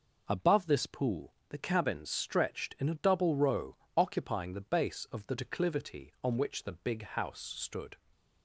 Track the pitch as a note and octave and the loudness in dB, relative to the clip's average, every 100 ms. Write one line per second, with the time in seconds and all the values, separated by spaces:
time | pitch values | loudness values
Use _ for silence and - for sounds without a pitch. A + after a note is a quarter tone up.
0 | _ _ - G2 E3+ G3+ E3 C#3+ - - | _ _ -4 4 6 6 6 0 0 -2
1 | C3+ F2 C#2+ _ _ D3 - F3+ C#3+ D2+ | -2 -2 -6 _ _ -10 0 2 2 -2
2 | D2+ - - F#3 C#3+ - - - C#3+ E3 | -6 -6 -2 0 0 -2 -10 -2 -2 2
3 | G3 F#3 F3 C#3+ C#3 G#2 C2+ - _ - | 2 4 2 4 4 2 -2 -12 _ 0
4 | F3+ - - G#2 F2 F#2+ G2+ F3 A2 - | 2 0 0 -2 -2 -6 0 2 2 -4
5 | - A2 - B2 - - F3 D3 - D2 | -8 -10 -6 -6 -4 -2 0 0 -6 -12
6 | C2+ _ B2+ A#2+ C#3+ - - F2+ B2+ A2+ | -14 _ -2 0 0 -2 -8 -6 -4 -4
7 | G#2+ - F2 - - - - F#2+ - - | -4 -4 -4 -6 -12 -8 -6 -6 -8 -14
8 | _ _ _ _ | _ _ _ _